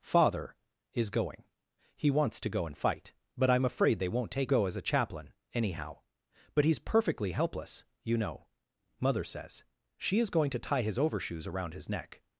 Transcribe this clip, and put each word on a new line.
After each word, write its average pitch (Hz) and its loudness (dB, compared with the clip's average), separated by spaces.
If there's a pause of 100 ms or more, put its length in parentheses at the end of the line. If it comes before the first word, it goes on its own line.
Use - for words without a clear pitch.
Father 101 2 (380)
is 113 0
going. 92 -4 (500)
He - 2
wants 139 2
to - -2
go 95 -2
and 76 -8
fight, - -2 (240)
but 123 4
I'm 127 4
afraid 123 2
they 90 0
won't 113 -2
take 139 -2
go 113 2
as 92 -2
a 92 -4
chaplain, 90 -2 (200)
anyhow. 78 -4 (540)
But 147 4
he's 156 4
perfectly 151 0
helpless, 87 -4 (180)
you 117 0
know. 95 -4 (520)
Mother 123 0
says - -6 (320)
she - 0
is 233 2
going 151 2
to 123 -4
tie 135 0
his 104 0
overshoes 92 -2
around 87 -4
his 80 -8
neck." - -6 (160)